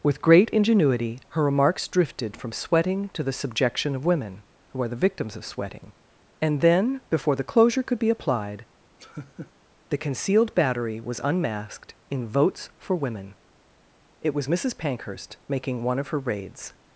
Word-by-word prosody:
With 145 -1 0
great 170 +7 +9
ingenuity 140 - +3
her 155 -1 0
remarks 140 +3 +2
drifted 130 - -1
from 120 - -9
sweating 185 - 0
to 170 - -6
the 135 -3 -3
subjection 130 +2 -1
of 130 +3 -7
women, 110 - -1 0.3
who 130 - -6
are 125 - -1
the 120 - -7
victims 120 - -1
of 110 - -11
sweating, - - -9 0.5
and 150 -2 +1
then, 190 - +4
before 150 -2 +1
the 135 - -3
closure 235 - +4
could 245 -2 -2
be 225 -1 +1
applied, 105 - -2 1.2
the 145 - -1
concealed 195 - +1
battery 120 -8 0
was 120 +1 -6
unmasked 125 -10 -3 0.2
in" 130 -4 -4
Votes 140 +7 +1
for 185 - -3
Women." 110 - -6 0.8
It 155 -2 -1
was 145 -2 -2
Missus 180 - -1
Pankhurst 140 -7 -7
making 130 -3 -3
one 125 +1 0
of 140 0 -4
her 150 - -2
raids. 105 -8 -7
140 Hz, 160 wpm, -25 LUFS, 120-175 Hz, 1.2 s, great